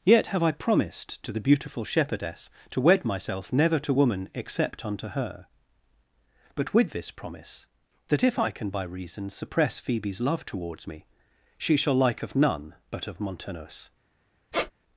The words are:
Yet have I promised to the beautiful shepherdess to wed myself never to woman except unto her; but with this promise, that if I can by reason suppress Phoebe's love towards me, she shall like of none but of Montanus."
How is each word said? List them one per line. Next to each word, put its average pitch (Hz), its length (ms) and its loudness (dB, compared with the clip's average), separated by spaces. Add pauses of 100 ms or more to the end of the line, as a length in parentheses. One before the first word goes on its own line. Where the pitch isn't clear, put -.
Yet 220 240 8
have 190 140 0
I 165 100 4
promised - 720 -2
to - 80 -6
the 107 100 -2
beautiful 131 420 2
shepherdess 107 680 -2 (220)
to 131 100 0
wed 175 240 6
myself 95 480 -4
never 156 260 4
to 143 140 0
woman 120 420 2
except - 520 -4
unto 104 240 -6
her; 92 380 -6 (1080)
but - 180 -2
with 208 180 4
this - 200 -6
promise, - 560 -12 (400)
that 143 160 2
if 254 160 2
I 110 120 0
can 104 200 -6
by 95 140 -4
reason 92 440 -8
suppress - 520 -2
Phoebe's 104 400 -2
love 147 240 0
towards 85 440 -8
me, 78 200 -12 (500)
she 156 200 2
shall 135 180 2
like 127 280 4
of - 120 -10
none 95 400 0 (160)
but - 160 -6
of 95 140 -8
Montanus." 90 680 -8 (1080)